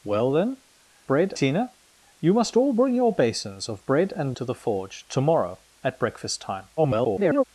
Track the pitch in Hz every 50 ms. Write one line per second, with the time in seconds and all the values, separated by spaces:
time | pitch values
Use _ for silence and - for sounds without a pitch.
0 | _ 101 104 107 120 131 135 160 196 247 269 - _ _ _ _ _ _ _ _
1 | _ - 135 143 185 196 - - 143 135 139 190 247 247 _ _ _ _ _ _
2 | _ _ _ _ - 160 202 240 226 - - 226 262 285 247 208 254 269 240 247
3 | 247 233 - - 135 113 104 - - 107 98 98 - - 110 98 _ - 135 151
4 | 190 196 - - 147 135 123 - 127 117 120 - - 120 107 95 95 98 - -
5 | - _ - 131 135 156 165 147 98 87 92 - _ _ _ _ - 135 - -
6 | 123 110 - - - 120 - - - - 98 95 98 - _ - 160 139 127 110
7 | 127 120 104 - 202 170 262 285 262 _